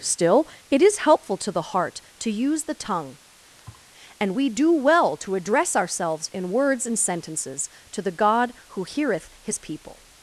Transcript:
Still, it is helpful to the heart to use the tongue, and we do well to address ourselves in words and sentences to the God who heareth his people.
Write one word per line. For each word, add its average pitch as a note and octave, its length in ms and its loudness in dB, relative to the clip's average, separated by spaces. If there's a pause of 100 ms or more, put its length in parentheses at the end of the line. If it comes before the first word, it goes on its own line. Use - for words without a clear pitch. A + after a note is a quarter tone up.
Still, G3 440 2 (240)
it C4+ 100 4
is G4+ 240 4
helpful D4 320 4
to - 140 -6
the F3 100 -2
heart D#3+ 400 -4 (160)
to - 140 -4
use C#4 320 -2
the D4+ 100 -6
tongue, D3+ 460 -8 (1000)
and G3 160 0
we C4+ 160 0
do D4 240 4
well C#4 420 4
to F#3+ 200 -4
address G#3+ 380 0
ourselves F3 600 -2
in F#3 160 -6
words C4 360 0
and A#3 120 -2
sentences D#3 720 -6 (220)
to G3+ 100 -6
the F#3+ 100 -4
God A3 400 2 (160)
who F#3+ 160 -8
heareth A#3 460 -4 (100)
his - 180 -8
people. - 460 -14 (180)